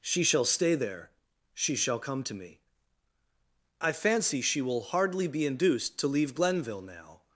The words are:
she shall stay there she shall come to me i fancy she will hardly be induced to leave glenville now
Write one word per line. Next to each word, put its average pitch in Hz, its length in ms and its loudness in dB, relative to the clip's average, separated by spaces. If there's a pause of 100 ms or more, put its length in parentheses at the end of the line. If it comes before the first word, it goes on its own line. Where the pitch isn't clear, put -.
she - 220 0
shall 135 220 4
stay 170 300 2
there 101 360 -6 (420)
she - 220 -2
shall 117 240 0
come 135 240 -4
to 110 100 -6
me 92 260 -14 (1200)
i 160 120 2
fancy 202 500 0
she 143 200 0
will 123 200 0
hardly 185 460 0
be 151 180 -2
induced 139 540 2
to 147 80 0
leave 143 280 2
glenville 156 460 0
now 85 400 -16 (140)